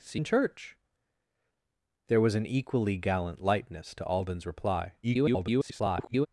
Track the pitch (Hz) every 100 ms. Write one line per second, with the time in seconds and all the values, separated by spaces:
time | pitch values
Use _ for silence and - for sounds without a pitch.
0 | - 147 151 233 277 - - - _ _
1 | _ _ _ _ _ _ _ _ _ _
2 | _ 113 113 107 110 131 127 127 104 95
3 | 95 92 87 - 95 110 123 85 - -
4 | - 92 92 87 90 - 104 90 87 _
5 | 117 123 139 120 92 123 - - 104 90
6 | - 127 147